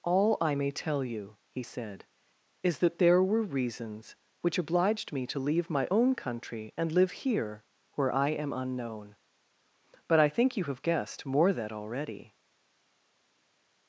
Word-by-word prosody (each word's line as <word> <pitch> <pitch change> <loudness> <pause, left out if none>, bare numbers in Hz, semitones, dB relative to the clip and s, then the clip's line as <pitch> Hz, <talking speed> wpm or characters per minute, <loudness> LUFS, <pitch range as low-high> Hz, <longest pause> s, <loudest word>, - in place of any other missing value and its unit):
"All 195 +5 +4
I 155 -3 +2
may 140 0 0
tell 140 -1 -2
you," 105 -3 -8
he 130 - -7
said, 115 -4 -9 0.6
"is 175 -4 +1
that 170 0 +2
there 175 +1 +7
were 215 +4 +3
reasons 120 - -5 0.2
which 175 0 0
obliged 180 +6 +1
me 130 -3 -3
to 140 - -4
leave 160 +5 0
my 140 -2 0
own 240 +7 +5
country 120 - -7
and 165 -1 -1
live 185 - +2
here 105 - -1 0.3
where 135 -3 +1
I 140 +2 +2
am 150 -2 -2
unknown. 115 -5 -6 0.9
But 160 -2 +6
I 150 -1 +7
think 245 - +2
you 185 -5 -1
have 135 -2 -6
guessed 165 -3 -1
more 150 +8 +4
that 110 - -4
already!" 110 +8 -7
145 Hz, 155 wpm, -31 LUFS, 120-175 Hz, 0.9 s, there